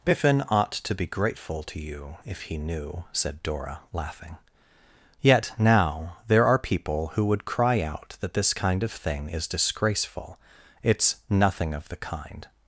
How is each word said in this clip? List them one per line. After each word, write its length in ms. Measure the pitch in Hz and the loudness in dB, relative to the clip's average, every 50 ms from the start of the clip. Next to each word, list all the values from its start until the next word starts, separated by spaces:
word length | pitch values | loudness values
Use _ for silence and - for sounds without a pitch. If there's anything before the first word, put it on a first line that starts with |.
| _ | _
'Biffen 400 | 170 165 - - 143 139 139 - - | 2 2 4 4 4 4 4 2 2
ought 220 | 110 104 104 - | 2 2 2 2
to 240 | - - - - 107 | -4 -10 -4 -6 -2
be 100 | - 92 | -2 -2
grateful 580 | 80 - 95 98 113 - - - - 82 78 76 | -4 0 0 0 0 -2 -4 -8 -6 -6 -6 -6
to 160 | - - 82 | -8 -10 -10
you, 380 | 76 76 73 73 71 71 - - - | -8 -8 -10 -10 -10 -14 -16 -14 -12
if 180 | - 92 - - | -12 -10 -10 -8
he 140 | - 82 | -8 -6
knew,' 480 | 76 76 80 82 78 73 73 - 85 - - | -6 -4 -4 -4 -4 -6 -8 -10 -10 -12 -8
said 300 | - - - 73 71 73 - | -6 -4 -4 -4 -6 -4 -4
Dora, 380 | - 76 71 - 69 69 - - _ | -4 -4 -4 -6 -8 -10 -14 -14 _
laughing. 440 | - 87 78 76 - - - 80 82 - _ _ _ _ _ _ _ _ _ _ _ _ _ _ _ _ | -6 -6 -6 -6 -10 -14 -16 -16 -16 -18 _ _ _ _ _ _ _ _ _ _ _ _ _ _ _ _
'Yet, 320 | - 135 131 117 - - - | 6 6 6 6 4 -2 0
now, 600 | - 110 110 113 104 90 78 73 80 80 85 87 - _ | 4 6 8 8 8 6 4 0 -6 -8 -10 -12 -16 _
there 180 | 107 110 110 120 | 4 6 6 6
are 140 | 120 127 131 | 6 4 2
people 500 | - - 98 85 - - 78 78 80 78 - | 2 -2 -2 -2 0 -2 -2 -2 -2 -2 0
who 100 | 107 107 | 0 2
would 200 | 104 104 101 - | 2 2 0 -2
cry 360 | - - - 120 123 123 110 | -6 0 2 2 2 2 2
out 360 | 80 76 76 - - _ - - | 0 -2 -4 -8 -12 _ -10 -8
that 120 | - 92 | -8 -4
this 200 | - 104 98 - | -2 0 0 0
kind 300 | - - - 95 92 95 | -2 0 0 2 2 2
of 100 | 110 110 | 0 -4
thing 360 | - - - 85 73 71 73 78 | -6 -6 -4 -4 -4 -4 -6 -6
is 180 | 85 80 - | -6 -6 -6
disgraceful. 920 | - - 85 - - - - 107 110 104 - - - - - 80 - - _ _ - - - - - _ _ | -4 -2 -2 -2 -2 0 0 0 0 2 0 -4 -6 -8 -12 -12 -12 -16 _ _ -20 -20 -20 -20 -20 _ _
It's 340 | - 113 107 - - - - - _ _ | 2 2 2 2 2 -2 -2 -4 _ _
nothing 440 | 104 98 101 98 - - 87 80 | 2 4 4 4 2 -2 -4 -4
of 160 | 76 76 - - | -4 -6 -8 -10
the 80 | - | -12
kind. 500 | - - - - 78 73 - - - - - _ _ _ | -10 -8 -8 -8 -10 -10 -12 -14 -14 -16 -18 _ _ _